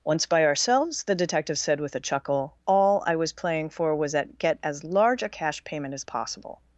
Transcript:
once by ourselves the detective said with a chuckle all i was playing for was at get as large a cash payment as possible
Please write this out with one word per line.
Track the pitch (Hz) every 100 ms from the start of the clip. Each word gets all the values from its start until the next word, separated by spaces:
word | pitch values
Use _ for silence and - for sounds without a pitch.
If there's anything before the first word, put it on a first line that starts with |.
once | - 160
by | - 170
ourselves | 156 143 - 254 330 302
the | -
detective | 185 175 160 156 147
said | - 147
with | 147
a | 127
chuckle | - 139 - 139 135 _
all | - 196 196 202
i | -
was | 165 160
playing | - 175 160 156
for | - 165
was | 151 147
at | 151 - -
get | 165 151
as | 156 143
large | 156 185 226 247
a | 208
cash | - 156 -
payment | - 151 139
as | 135
possible | - 120 - - - - _